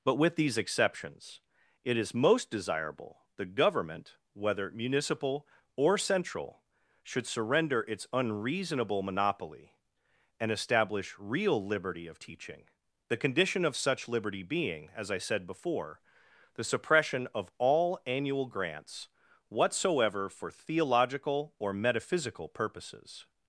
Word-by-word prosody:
But 130 - +3
with 165 +3 +4
these 150 -7 +2
exceptions, 110 - -1 0.4
it 120 -1 +1
is 110 -3 -1
most 220 - +5
desirable 80 -8 -5 0.2
the 100 - -5
government, 90 +1 0 0.2
whether 100 -1 -2
municipal 140 +3 -1 0.3
or 165 +10 +5
central, 190 -3 -1 0.4
should - - -4
surrender 140 +7 +2
its 110 -4 -6
unreasonable 125 - -1
monopoly, 100 +1 -2 0.6
and 110 -1 0
establish 105 -2 +1
real 110 - 0
liberty 95 -4 -4
of 80 - -17
teaching; - - -15 0.4
the - - +1
condition 180 +7 +3
of 150 -6 +1
such 130 -2 0
liberty 105 -5 -3
being, 85 - -3
as - - -7
I - - 0
said 90 - -2
before, 95 0 -6 0.6
the - - -5
suppression 150 -5 +3
of 90 -4 -5
all 165 +8 +4
annual 135 +1 -1
grants 90 -10 -7 0.4
whatsoever 95 -1 +2
for - - -10
theological 145 -1 +1
or 100 -2 -3
metaphysical 120 - -1
purposes. - - -8
120 Hz, 120 wpm, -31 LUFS, 100-145 Hz, 0.6 s, most